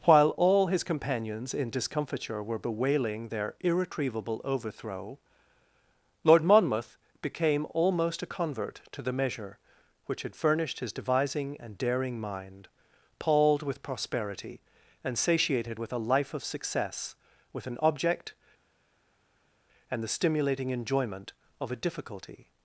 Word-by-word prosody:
While 155 -2 +10
all 190 +2 +6
his 180 -1 +2
companions 125 -7 -3
in 135 -4 -2
discomfiture 130 -3 -3
were 110 +1 -4
bewailing 115 -1 0
their 105 -2 -3
irretrievable 145 - -1
overthrow, 110 -7 -5 1.1
Lord 165 +1 +10
Monmouth 140 - +5 0.2
became 150 0 +1
almost 170 0 +2
a - - -3
convert 165 -5 -4
to - - -8
the 125 - -1
measure, 120 -6 -3 0.5
which - - -4
had - - -8
furnished 155 -2 +1
his 120 -5 -5
devising 140 +2 0
and 110 -4 -13
daring 125 -1 -1
mind, 95 -2 -8 0.5
palled 150 -1 +5
with 140 -2 -5
prosperity, 110 -5 -5 0.4
and 125 -3 -3
satiated 125 -9 +2
with 115 - -6
a 125 - -2
life 135 +5 +1
of - - -5
success, - - -3 0.4
with - - -8
an 125 -1 -7
object, 160 +2 +1 1.6
and 125 -3 -2
the 110 - -5
stimulating 140 - +1
enjoyment 120 -6 -2 0.3
of 130 -3 -4
a - - -4
difficulty. 145 - -7
130 Hz, 125 wpm, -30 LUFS, 115-155 Hz, 1.6 s, While